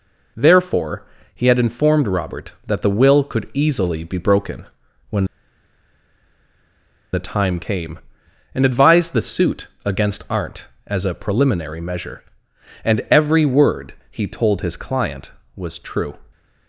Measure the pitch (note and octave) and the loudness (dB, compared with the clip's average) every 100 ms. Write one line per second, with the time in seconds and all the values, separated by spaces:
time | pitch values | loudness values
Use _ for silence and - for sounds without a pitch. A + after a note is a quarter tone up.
0 | _ _ _ - C#3 F3+ F3+ F2+ D#2 F2 | _ _ _ 2 6 6 4 -2 -2 -8
1 | - - - _ B2 B2 A#2+ - D3+ D#3 | -12 -20 -20 _ 2 4 2 2 2 2
2 | A#2 F2+ E2 C#2+ - - - G2+ G#2 G2+ | 2 -2 -4 -10 -12 -18 -4 0 0 4
3 | C3+ C#3+ C3+ A2+ - C3+ D3+ C3+ F2+ D#2+ | 6 4 2 -6 -4 -2 -2 0 -2 -2
4 | E2 F#2 G2+ G2+ - C#2 - _ _ _ | -4 -2 2 2 0 -12 -14 _ _ _
5 | _ G#2 G2 _ _ _ _ _ _ _ | _ -2 -2 _ _ _ _ _ _ _
6 | _ _ _ _ _ _ _ _ _ _ | _ _ _ _ _ _ _ _ _ _
7 | _ F2 - G#2+ G2 F2+ - G2 D#2+ D#2+ | _ -6 -4 -2 0 -2 -4 -6 -6 -12
8 | - _ _ _ _ C3+ C3+ B2 C#3+ E3+ | -16 _ _ _ _ -2 0 4 4 4
9 | E3+ A#2+ - - F3 - - _ G#2 F#2+ | 2 -2 -2 0 0 0 -12 _ -6 -2
10 | G#2 - - A2+ D#2+ - - _ - G2+ | -2 -4 -4 -6 -6 -12 -20 _ -6 -4
11 | F#2+ E2 - G2+ C#3 F2+ D2+ D#2+ E2+ F2+ | -4 -4 -4 0 0 0 -4 -8 -6 -8
12 | C2+ B1 _ _ _ _ - - - A2 | -8 -16 _ _ _ _ -20 -6 -2 -2
13 | - D3 D3+ D#3+ D3+ B2+ C3 C#2 C#2 - | 4 2 4 2 2 4 2 2 -10 -20
14 | _ - G#2 - A2 G2 F#2 - - C3 | _ -6 -6 -2 0 0 -4 -6 -6 -4
15 | F#2+ C2+ - - _ - F2 - - - | -4 -6 -14 -20 _ -10 -10 -10 -8 -6
16 | D#2 - - _ _ _ | -6 -8 -20 _ _ _